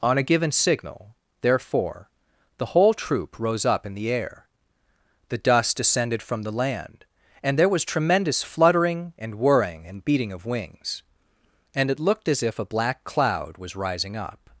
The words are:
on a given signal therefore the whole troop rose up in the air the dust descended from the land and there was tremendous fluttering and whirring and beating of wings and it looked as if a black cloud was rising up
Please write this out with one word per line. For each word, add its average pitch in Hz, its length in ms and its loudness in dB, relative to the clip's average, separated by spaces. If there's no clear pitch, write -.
on 127 140 2
a 139 60 0
given 160 280 2
signal - 600 -2
therefore 123 680 -2
the 120 100 -4
whole 202 260 6
troop - 460 -4
rose 113 260 -2
up 110 200 2
in 98 80 -8
the 104 180 -4
air - 340 -6
the 120 80 -6
dust 120 400 2
descended 120 440 -2
from 113 200 -6
the 107 100 -6
land 110 540 -6
and 139 140 0
there 175 120 6
was 180 160 0
tremendous 165 580 0
fluttering 170 760 2
and 110 180 -8
whirring 104 500 2
and 95 180 -14
beating 131 280 0
of 90 140 -12
wings 104 580 -8
and 135 160 0
it 135 80 -2
looked 185 280 0
as 143 160 0
if 113 160 -2
a 107 60 -4
black 113 380 -2
cloud 90 540 -2
was 90 180 -12
rising 95 420 -4
up - 320 -12